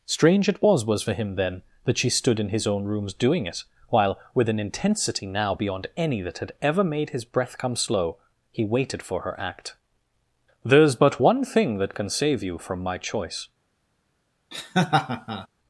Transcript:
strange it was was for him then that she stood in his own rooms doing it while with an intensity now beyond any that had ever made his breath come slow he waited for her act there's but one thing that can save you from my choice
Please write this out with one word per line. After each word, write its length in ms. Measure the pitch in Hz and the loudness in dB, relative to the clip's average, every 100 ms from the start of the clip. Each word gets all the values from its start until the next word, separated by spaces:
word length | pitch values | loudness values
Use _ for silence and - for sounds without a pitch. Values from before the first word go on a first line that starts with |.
strange 440 | - - 156 196 196 | -8 4 6 6 2
it 120 | 196 | 2
was 240 | 214 165 | 4 4
was 180 | 107 104 | 2 -2
for 100 | - | -2
him 220 | 107 101 | -4 -4
then 260 | 95 90 92 _ _ | -2 -2 -4 _ _
that 120 | - 117 | -2 0
she 120 | 123 | 0
stood 300 | - 131 110 | 2 2 0
in 100 | 104 | -2
his 180 | 107 104 | -2 -2
own 180 | 101 | -2
rooms 280 | 101 104 101 | -2 -4 -6
doing 320 | - 123 151 | 0 0 2
it 180 | 90 - - _ _ | -4 -10 -16 _ _
while 280 | 117 101 95 - | 2 2 -2 -4
with 160 | 131 113 | 0 0
an 100 | 110 | 0
intensity 680 | 104 - 202 214 - - | -4 -2 0 0 -2 -4
now 280 | 98 98 104 | -6 -4 -2
beyond 360 | 90 101 95 - - | -2 -2 -4 -8 -4
any 240 | 165 113 | -2 -2
that 160 | 87 - | -6 -8
had 120 | - - | -10 -4
ever 220 | 143 175 | -2 0
made 260 | 185 147 151 | 0 -2 -4
his 160 | 131 113 | -6 -4
breath 320 | 131 123 - | -2 -2 -4
come 180 | 127 117 | -4 -4
slow 420 | - 107 82 - _ _ _ | 0 0 0 -4 _ _ _
he 140 | - 104 | -4 0
waited 380 | 120 131 98 | 0 -2 -8
for 180 | - 90 | -6 -6
her 160 | 92 - | -6 -6
act 380 | 92 - - - _ _ _ _ _ _ _ _ | -8 -10 -18 -20 _ _ _ _ _ _ _ _
there's 320 | 117 139 156 123 | 6 8 8 6
but 260 | 143 - | 4 6
one 260 | 135 254 | 4 4
thing 340 | 262 220 185 98 | 0 0 0 0
that 160 | 98 | -4
can 160 | - 101 | -4 -6
save 320 | - 151 123 | -2 0 0
you 160 | 95 82 | -4 -8
from 240 | - 92 | -8 -6
my 160 | 92 92 | -4 -6
choice 500 | - 113 85 - - _ _ _ _ _ _ _ _ _ _ - - 185 160 151 - 117 - 104 92 _ | -6 -6 -6 -10 -14 _ _ _ _ _ _ _ _ _ _ -16 -2 0 2 2 0 -8 -8 -10 -10 _